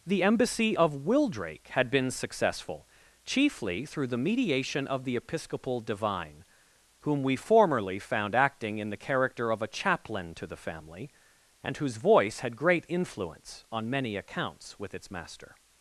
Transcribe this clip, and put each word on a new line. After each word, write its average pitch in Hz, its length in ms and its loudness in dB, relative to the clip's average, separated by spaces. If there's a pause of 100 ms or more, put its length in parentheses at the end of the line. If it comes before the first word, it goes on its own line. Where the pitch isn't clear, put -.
The 175 200 2
embassy 220 520 4
of 156 220 4
Wildrake 139 760 0
had 127 180 2
been 131 200 2
successful, - 800 -4 (380)
chiefly 131 600 0
through 147 220 -4
the 123 180 -2
mediation 151 640 0
of 131 160 -2
the 127 140 -2
Episcopal 127 640 -4
divine, 98 640 -4 (560)
whom 143 240 0
we 135 100 2
formerly 127 640 4
found 104 380 -2
acting 110 420 2
in 107 120 -4
the 104 60 -6
character 131 540 0
of 107 100 0
a 110 60 -2
chaplain 104 680 -4
to 98 100 -8
the 82 100 -10
family, 82 540 -10 (520)
and - 160 -6
whose 127 180 -4
voice 131 440 4
had 120 140 -6
great 160 340 2
influence 131 840 -6
on 113 160 -4
many 127 280 -2
accounts - 640 -8
with 101 140 -8
its - 180 -12
master. - 440 -12 (260)